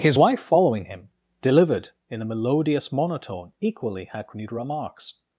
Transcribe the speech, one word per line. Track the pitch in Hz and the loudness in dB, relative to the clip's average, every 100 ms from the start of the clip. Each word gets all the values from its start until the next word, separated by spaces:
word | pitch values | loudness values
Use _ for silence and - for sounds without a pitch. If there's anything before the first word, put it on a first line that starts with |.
His | 156 | 4
wife, | 131 185 262 | 6 4 4
following | - 170 175 107 | 2 4 4 0
him, | 85 95 101 _ _ _ | -8 -16 -20 _ _ _
delivered | 131 143 175 101 - _ _ | 4 6 4 0 -4 _ _
in | 117 | -8
a | |
melodious | 110 113 117 147 151 143 - | -6 -4 0 0 0 -2 -2
monotone | 139 170 156 - 92 87 _ | -4 -4 -6 -10 -12 -14 _
equally | 214 220 117 92 | -6 -4 -8 -6
hackneyed | 92 110 - 107 107 | -10 -12 -12 -12 -10
remarks. | 113 127 151 123 - - - _ | -10 -8 -8 -10 -12 -14 -14 _